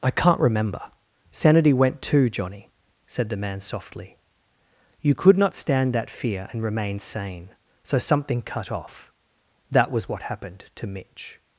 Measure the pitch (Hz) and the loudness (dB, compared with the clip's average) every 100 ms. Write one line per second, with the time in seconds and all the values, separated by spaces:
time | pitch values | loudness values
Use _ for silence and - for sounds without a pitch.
0 | 127 - 175 170 135 110 107 - - _ | 0 2 2 4 2 2 -2 -4 -12 _
1 | _ _ _ - 156 160 151 127 131 - | _ _ _ 2 6 6 6 4 2 0
2 | - 147 123 - 92 101 - _ _ _ | 0 2 2 0 -8 -10 -20 _ _ _
3 | _ - 110 101 101 98 - 101 - - | _ -6 -4 -4 -6 -6 -8 -8 -10 -16
4 | 95 _ _ _ _ _ _ _ _ _ | -16 _ _ _ _ _ _ _ _ _
5 | 143 135 185 185 202 - - 135 131 120 | 0 6 6 6 2 -2 -2 0 2 -2
6 | 113 - 120 95 95 113 110 107 104 101 | -4 -6 -4 -4 -6 -6 -4 -4 -4 -6
7 | - 107 98 87 92 _ _ _ - 135 | -6 -6 -6 -10 -14 _ _ _ -2 -2
8 | - 147 143 120 - 117 101 90 - - | 2 0 0 -6 -4 -8 -6 -8 -10 -20
9 | - _ _ _ _ _ _ 131 117 120 | -20 _ _ _ _ _ _ 0 2 -2
10 | - 104 - 101 95 95 - - 104 95 | -4 -8 -6 -8 -10 -14 -20 -10 -8 -8
11 | - - - - _ | -12 -18 -18 -20 _